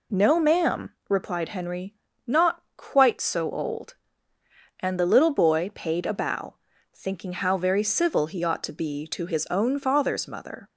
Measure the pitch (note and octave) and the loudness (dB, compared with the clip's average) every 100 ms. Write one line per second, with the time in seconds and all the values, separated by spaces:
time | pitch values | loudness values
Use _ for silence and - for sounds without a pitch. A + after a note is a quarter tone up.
0 | _ F#3 G#3 E4+ D4+ E4+ D4+ - F#2+ _ | _ 2 4 4 4 4 2 -2 -8 _
1 | _ G3 F#3+ F3 E3 G3 F3 F3+ F#3 _ | _ -2 0 -6 -4 -6 -6 -6 -10 _
2 | _ _ - D4 F4 - _ - - C#4 | _ _ -2 2 2 -2 _ -20 0 4
3 | C4 - - F3 D#3+ - C#3 - - - | 4 2 -4 -2 -4 -4 -4 -6 -10 -20
4 | _ _ _ _ _ _ _ _ F#3 F#3 | _ _ _ _ _ _ _ _ -4 0
5 | F3 A3+ E4 C#4 E3 D#3 F#3+ - E3 E3+ | 4 6 6 4 4 4 -2 -6 -2 -2
6 | F3 F#3+ D3 - - _ _ _ _ _ | -2 -4 -2 -4 -8 _ _ _ _ _
7 | G3 F#3 F3+ F3+ F#3 F#3+ F#3 G3 G#3+ - | -6 -6 -6 -4 0 0 2 0 0 0
8 | E4+ F#3+ D#3 F3+ E3+ - - D3+ D#3 C#3+ | 2 2 0 -2 -2 -2 -6 -6 -4 -4
9 | D#3 - F3 D#3+ - F3+ A#3 C#4 C4+ C#4+ | -8 -6 -4 -4 -2 -2 0 -2 0 0
10 | A#3 C#3 - G2+ - - G3 | 0 -2 -6 -10 -10 -12 -14